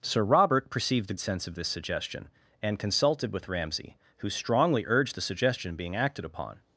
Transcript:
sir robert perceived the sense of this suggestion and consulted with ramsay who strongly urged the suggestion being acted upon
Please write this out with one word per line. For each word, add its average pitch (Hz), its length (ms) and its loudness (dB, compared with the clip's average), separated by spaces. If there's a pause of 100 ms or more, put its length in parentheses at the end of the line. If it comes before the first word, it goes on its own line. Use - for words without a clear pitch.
sir 113 200 0
robert 135 480 4
perceived 117 380 0
the 101 100 -4
sense 95 300 -4
of 85 60 -8
this 85 140 -6
suggestion - 600 -6 (340)
and 104 160 0
consulted 107 540 0
with 95 160 -4
ramsay 87 480 -4 (220)
who 104 100 -6
strongly 123 580 2
urged 127 300 2
the 90 60 -6
suggestion 95 560 -2
being 87 180 -4
acted 123 300 -2
upon 64 340 -10 (160)